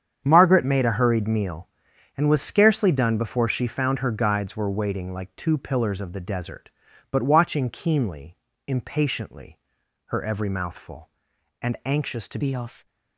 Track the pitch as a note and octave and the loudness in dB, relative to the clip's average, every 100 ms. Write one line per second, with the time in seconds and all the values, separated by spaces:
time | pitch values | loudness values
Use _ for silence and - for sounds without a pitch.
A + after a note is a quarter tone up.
0 | _ _ C#3 E3 F3+ F#3 C3 C#3 A#2+ G#2 | _ _ 4 6 8 6 4 2 2 2
1 | A#2+ A#2 G#2+ A2 F#2+ D#2+ - _ _ _ | 2 2 2 0 -2 -6 -12 _ _ _
2 | _ - D3 D3 - - G#3+ - G3 C3 | _ -2 2 2 2 4 4 6 2 2
3 | A#2 A2 A2 B2 A#2 - B2 - C3 C3+ | 2 2 0 0 0 0 -2 -2 -2 0
4 | C3+ G#2+ A2 G#2 G2 - G#2 G2 G#2 F#2+ | -2 0 0 0 -2 -4 -2 -2 -2 -4
5 | F#2 F#2 F#2 - - D3+ - C3 A2+ F#2+ | -6 -8 -10 -6 -2 -2 0 -2 0 -2
6 | F#2 F#2+ F2 F#2+ F2 D2 - _ _ - | -6 -8 -6 -6 -6 -12 -18 _ _ -20
7 | _ C3 C3 D#3 F3 D3+ B2+ - E3 D#3 | _ -2 2 2 2 -2 -4 -4 0 0
8 | A2 D2+ D2+ _ _ _ - C3+ - D3+ | 0 -4 -14 _ _ _ -4 -4 -2 -2
9 | C#3+ - A2 D2+ A#1+ - _ _ _ _ | -2 -2 -8 -12 -18 -20 _ _ _ _
10 | _ A2+ F2+ G#2 G#2 F#2+ F2+ - - C#2+ | _ -6 -4 -2 -2 -2 -4 -8 -16 -16
11 | - _ _ _ _ _ A#2+ A#2 A2 D3 | -18 _ _ _ _ _ -6 -4 -2 -2
12 | - A#2+ - A#2 C#3 C3 A#2+ - _ _ | -2 -6 -6 -4 -4 -4 -8 -14 _ _
13 | _ | _